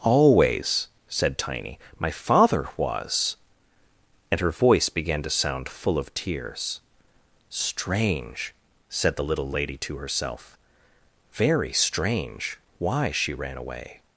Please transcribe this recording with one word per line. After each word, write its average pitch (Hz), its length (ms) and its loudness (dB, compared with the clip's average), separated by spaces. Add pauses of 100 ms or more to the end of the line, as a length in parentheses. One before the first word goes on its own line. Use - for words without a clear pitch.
"Always," 113 840 6 (220)
said - 280 0
Tiny, 58 400 -8 (220)
"my 80 100 0
father 135 680 4
was" - 600 -2 (960)
and 98 80 2
her 87 120 2
voice 117 380 4
began 80 320 -4
to 76 80 -6
sound 67 400 -4
full 85 300 -2
of 69 160 -8
tears. - 640 -6 (720)
"Strange," 90 1040 -4 (320)
said - 300 0
the 73 80 -2
little 73 240 -2
lady 71 280 -4
to 71 200 -8
herself. 69 600 -8 (760)
"Very 120 400 2
strange 78 840 -2 (180)
why 107 340 0
she - 220 -2
ran 67 240 -6
away. 62 460 -10 (160)